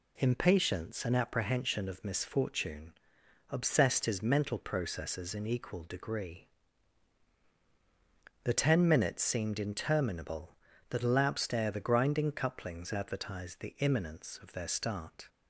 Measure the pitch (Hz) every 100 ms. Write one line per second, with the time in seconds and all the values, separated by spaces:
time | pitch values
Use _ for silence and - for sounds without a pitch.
0 | _ - 131 123 180 190 - 87 82 -
1 | 120 123 117 117 101 127 127 - 95 92
2 | 101 - - 135 131 - 85 76 82 -
3 | _ _ _ _ _ 127 - - 135 -
4 | - 95 107 143 143 104 - 98 87 -
5 | 80 - 87 104 107 120 - 90 80 87
6 | - 110 92 85 _ _ _ _ _ _
7 | _ _ _ _ _ _ _ _ _ _
8 | _ _ - _ 123 - 151 165 175 151
9 | 90 - - 120 107 104 101 104 - 156
10 | 127 85 78 80 78 _ _ - _ -
11 | 120 131 139 - - 117 107 101 101 120
12 | 135 147 151 - - - 92 85 87 104
13 | 101 98 - 95 90 - 107 - 143 127
14 | 80 80 - - 90 - 85 - 120 98
15 | 80 - - _